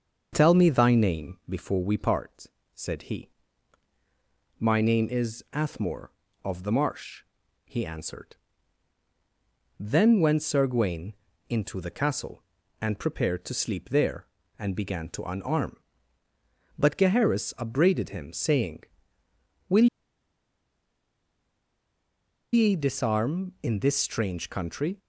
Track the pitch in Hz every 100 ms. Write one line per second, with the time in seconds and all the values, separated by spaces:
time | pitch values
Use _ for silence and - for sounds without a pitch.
0 | _ _ _ - 156 180 175 127 120 120
1 | 104 80 76 90 - 92 - 95 90 104
2 | - 87 55 _ - _ _ - - 80
3 | - 104 - _ _ _ _ _ _ _
4 | _ _ _ _ _ _ 113 110 110 113
5 | 113 123 120 113 - 147 156 - 98 67
6 | - _ _ _ 98 90 95 120 147 -
7 | - - _ _ _ _ _ 123 85 80
8 | - - - - _ _ _ _ _ _
9 | _ _ _ _ _ _ _ _ 104 139
10 | 220 220 156 151 - 143 135 123 101 85
11 | 92 - _ _ _ 117 101 95 87 -
12 | 147 - - - _ _ _ _ 110 104
13 | 160 - 113 87 - 120 - 92 - 139
14 | 110 65 _ _ _ - 101 95 98 90
15 | 80 - - 95 127 156 104 - _ _
16 | _ _ _ _ _ _ _ - 147 -
17 | 185 220 202 98 - - 117 123 180 147
18 | 95 95 71 - - 143 90 - - _
19 | _ _ _ _ _ _ _ 202 233 _
20 | _ _ _ _ _ _ _ _ _ _
21 | _ _ _ _ _ _ _ _ _ _
22 | _ _ _ _ _ 233 220 180 139 -
23 | 120 107 120 175 190 _ 127 104 135 139
24 | - - 101 87 - 104 87 - 156 202